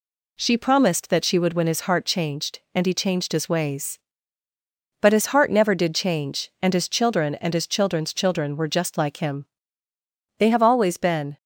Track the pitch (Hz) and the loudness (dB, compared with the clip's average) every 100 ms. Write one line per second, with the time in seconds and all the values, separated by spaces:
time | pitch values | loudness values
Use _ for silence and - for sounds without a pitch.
0 | _ _ _ - - 233 - 277 240 170 | _ _ _ -8 -2 0 2 4 4 0
1 | - 170 - 180 170 170 165 160 - 175 | 0 0 2 0 0 0 0 -2 -2 -2
2 | - 185 156 143 - - _ 185 180 180 | -2 -4 -4 -6 -10 -12 _ -2 0 0
3 | 196 180 - 160 - 165 151 139 - - | -2 -2 -2 -4 -2 -2 -2 -6 -8 -12
4 | _ _ _ _ _ _ _ _ _ _ | _ _ _ _ _ _ _ _ _ _
5 | 208 214 - 277 294 208 214 180 170 160 | 4 4 2 2 4 2 2 2 0 0
6 | 185 160 143 - - _ 185 180 - - | -2 -2 -4 -8 -12 _ 0 0 -2 0
7 | 233 196 151 143 170 165 - - 196 165 | 0 0 -2 -2 -2 -4 -4 -2 0 0
8 | 156 - 190 175 147 143 156 170 175 - | -4 -2 -2 0 -4 -4 -2 -2 -2 -2
9 | 147 - 151 143 143 _ _ _ _ _ | -4 -2 -6 -6 -12 _ _ _ _ _
10 | _ _ _ _ 220 233 226 247 190 175 | _ _ _ _ 2 4 4 4 2 0
11 | 180 165 143 143 | -2 -2 -6 -10